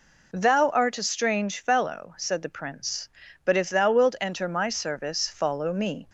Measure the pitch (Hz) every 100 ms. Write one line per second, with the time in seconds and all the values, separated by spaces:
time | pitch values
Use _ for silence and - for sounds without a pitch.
0 | _ _ _ 185 220 277 294 - 247 240
1 | 208 - 233 208 202 - - 254 190 50
2 | 50 - - 175 160 - 143 143 - -
3 | - - - - - 185 180 185 202 233
4 | 254 - 196 180 180 175 214 - 165 143
5 | 143 160 - - 151 143 160 185 214 143
6 | -